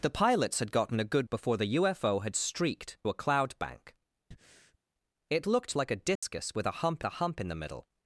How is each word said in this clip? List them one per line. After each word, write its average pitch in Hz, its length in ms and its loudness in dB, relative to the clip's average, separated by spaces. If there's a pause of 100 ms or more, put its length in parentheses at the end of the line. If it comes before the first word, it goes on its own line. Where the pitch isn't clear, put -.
The 156 80 2
pilots 202 480 2
had 117 140 -2
gotten 113 280 2
a 110 40 2
good 123 260 0
before 117 260 0
the 107 120 2
U 156 180 2
F 190 180 0
O 101 160 4
had 104 160 -4
streaked - 720 -4
a 104 60 0
cloud 139 460 0
bank. - 340 -10 (1400)
It 160 160 0
looked 226 300 0
like 135 160 0
a 107 40 2
discus - 600 -4
with 107 100 -2
a 98 160 -2
hump 165 220 0
a 104 160 -4
hump 175 200 -2
in 92 80 -4
the 82 80 -4
middle. 73 320 -10 (180)